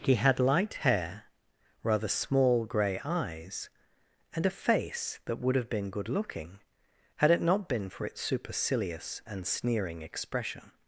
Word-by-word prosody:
He 130 - +6
had 130 +3 +4
light 145 +11 +4
hair, 105 -4 +2 0.6
rather 110 -1 +2
small 125 +1 +3
gray 105 -3 0
eyes, 95 - -4 0.6
and - - +1
a - - -4
face - - 0
that 115 - -3
would 130 +1 +1
have 125 -3 +1
been 100 -4 -2
good 100 +1 -5
looking 100 - -4 0.6
had 150 - +6
it 170 - +6
not 185 +3 +2
been 110 -7 -1
for 95 - -7
its - - -7
supercilious 80 -2 -2
and 95 -4 -7
sneering 95 -6 -1
expression." 80 - -5
110 Hz, 150 wpm, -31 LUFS, 95-135 Hz, 0.6 s, He